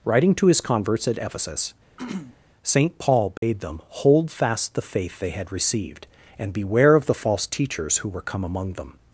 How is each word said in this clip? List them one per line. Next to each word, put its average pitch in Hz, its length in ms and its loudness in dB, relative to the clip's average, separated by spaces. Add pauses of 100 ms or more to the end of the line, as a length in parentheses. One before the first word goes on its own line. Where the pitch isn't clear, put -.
Writing 135 280 4
to 196 140 4
his 175 140 4
converts 110 460 0
at 117 120 -2
Ephesus, - 560 -8 (880)
Saint 151 380 0
Paul 113 300 2
bade 113 300 -4
them 80 280 -10
hold 156 420 4
fast - 460 -4
the - 100 -4
faith 92 320 -6
they 90 140 -4
had 92 200 -8
received, 92 540 -6 (320)
and 101 160 -6
beware 110 400 6
of 151 140 4
the 123 60 2
false - 340 -2
teachers 85 500 -4
who 110 100 -6
were 90 140 -8
come 98 220 -6
among 92 300 -4
them. 76 200 -12 (200)